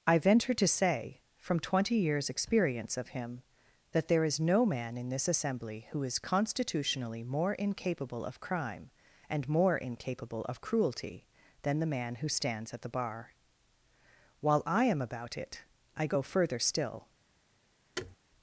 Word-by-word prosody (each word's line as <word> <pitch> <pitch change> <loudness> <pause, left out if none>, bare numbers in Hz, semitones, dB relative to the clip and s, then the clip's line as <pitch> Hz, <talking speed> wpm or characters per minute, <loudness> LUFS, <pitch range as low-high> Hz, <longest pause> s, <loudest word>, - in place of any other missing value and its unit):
I 165 0 +8
venture 230 - +5
to 205 -4 +4
say, 170 -7 +3 0.2
from 180 -2 -1
twenty 190 +8 +2
years' 150 -9 +2
experience 130 - +1
of 125 - -5
him, 125 -2 -8 0.5
that 160 - +1
there 165 -2 +4
is 150 -2 +1
no 185 +9 +5
man 120 - -2
in 125 0 -6
this 130 +4 +1
assembly 120 -9 -1
who 150 - -3
is 130 -3 +1
constitutionally 155 - -1
more 150 - -1
incapable 170 - -4
of - - -9
crime - - -5 0.4
and 145 -4 -2
more 170 +4 +4
incapable 125 -2 -7
of 125 -1 -7
cruelty 220 - -1 0.3
than 145 +1 0
the 160 - +1
man 125 -6 -3
who 140 +6 -4
stands 115 -6 0
at 120 - -9
the 125 - -8
Bar. 115 -1 -5 1.1
While 150 0 +3
I 235 +5 +3
am 195 - +2
about 120 0 -8
it, - - -9 0.3
I 155 - -1
go 140 -1 +1
further 165 -3 +1
still. 115 - +2
145 Hz, 155 wpm, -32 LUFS, 125-180 Hz, 1.1 s, I